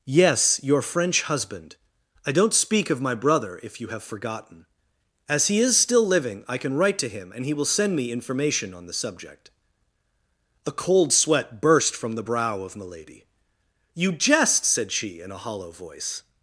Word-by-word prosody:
"Yes, 155 -1 +4
your 140 0 +1
French 175 +7 0
husband. 100 - -6 0.5
I - - -1
don't 215 +5 +2
speak 210 -5 +2
of 150 -5 -2
my 130 -2 -2
brother. 145 +7 -1
If - - -15
you 115 - -11
have 110 -1 -11
forgotten, 110 -7 -12 0.6
as 150 0 +3
he 205 +1 +1
is 245 0 +4
still 235 -1 +5
living, 125 - -2
I 125 - -5
can 135 +2 -6
write 195 +7 +1
to - - -2
him 95 -5 -14
and 125 +5 -10
he 150 - -3
will 145 -1 -4
send 205 +5 +1
me 125 -5 -4
information 130 -2 -3
on 90 -1 -19
the 85 - -16
subject." 90 - -9 1.1
A - - -5
cold 180 -6 +2
sweat 145 -8 +2
burst 155 -1 +4
from 115 -2 -8
the 115 - -7
brow 115 -3 -4
of 95 +2 -14
Milady. 90 -6 -17 0.7
"You 185 +3 -1
jest!" 295 - +4
said - - +1
she, - - -5
in - - -15
a - - -14
hollow - - -11
voice. 440 -3 -9
140 Hz, 185 wpm, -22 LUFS, 115-180 Hz, 1.1 s, still